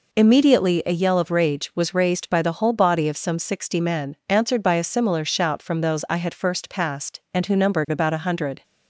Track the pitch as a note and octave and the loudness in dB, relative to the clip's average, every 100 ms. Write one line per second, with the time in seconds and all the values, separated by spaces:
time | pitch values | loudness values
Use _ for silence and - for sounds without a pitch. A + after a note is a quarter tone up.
0 | _ - A3 C4 C#4 B3+ F3+ F3 - F3 | _ 4 6 8 6 4 4 0 -2 0
1 | F#3 F3+ E3+ E3+ D#3+ C#3+ - - E3+ F#3 | 2 2 0 0 0 -2 -6 -4 -2 0
2 | F3+ F3+ - E3+ E3 E3 A3 A3+ F#3 E3+ | 0 -2 -2 -2 0 -2 -2 2 2 2
3 | D3+ D3 - E3 - G3 - E3+ E3+ E3 | -2 -4 -4 -4 -4 -8 -4 -2 -2 -2
4 | C#3 D3+ - G3+ A#3 A#3+ F#3+ E3+ E3+ A#3+ | -6 -10 0 0 2 0 0 0 0 -2
5 | A3+ E3 D#3 - E3 D3 - E3 D#3+ D#3 | 0 0 -2 -2 -2 -2 -4 -2 0 -2
6 | - E3+ F3 - F#3 F3+ - - E3 C#3 | -4 -4 -4 -4 -4 -4 -8 -6 -4 -4
7 | - - _ F3+ F#3 G3 G3 F3 D3+ D3+ | -10 -14 _ -4 0 2 2 0 -2 0
8 | D#3+ D#3 F3 E3+ D3 C3 _ _ | 0 -2 -4 -4 -4 -6 _ _